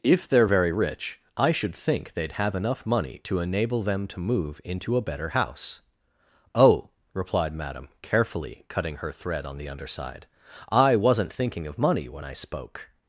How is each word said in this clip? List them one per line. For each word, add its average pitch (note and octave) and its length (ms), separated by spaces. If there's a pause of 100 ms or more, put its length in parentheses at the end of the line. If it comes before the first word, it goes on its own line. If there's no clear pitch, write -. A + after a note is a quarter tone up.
"If E3 240
they're A#2+ 200
very F#2 260
rich, F2 480 (160)
I C#3+ 160
should G#2 240
think - 380
they'd D#2+ 200
have G2+ 220
enough G2+ 320
money G#2+ 380
to F#2+ 160
enable G#2 440
them G2 260
to - 100
move F2 440
into F#2 320
a B2+ 60
better A2 280
house." - 520 (720)
"Oh," A2+ 360 (240)
replied F2 400
Madame, C#2 360 (120)
carefully F2 680
cutting D#2+ 280
her D#2 140
thread D#2 340
on C#2 120
the C#2+ 120
underside, C2 580 (420)
"I B2+ 260
wasn't G#2+ 380
thinking A2+ 340
of D2 120
money A#2 300
when C#2+ 160
I C#2 100
spoke. - 560 (200)